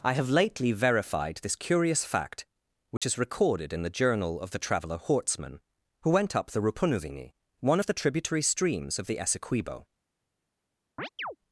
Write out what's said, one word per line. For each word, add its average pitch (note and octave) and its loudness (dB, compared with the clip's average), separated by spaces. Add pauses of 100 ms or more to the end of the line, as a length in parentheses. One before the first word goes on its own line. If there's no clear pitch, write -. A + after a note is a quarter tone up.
I B2+ 2
have C3 0
lately D3+ 2
verified G2+ 0
this - -2
curious E3+ 0
fact, - -4 (460)
which - -4
is B2 -2
recorded G#2+ 0
in E2 -2
the E2+ -4
journal G#2 2
of F#2 -8
the - -8
traveller E2 -2
Hortsman, C#2+ -2 (420)
who - 2
went F#3+ 2
up G2 0
the G#2+ 0
Rupunuvini, F2+ 0 (260)
one D3 4
of G3+ 2
the G3+ -2
tributary D#3 0
streams A#2 0
of G2 -6
the A2+ -2
Essequibo. F2+ -2 (1600)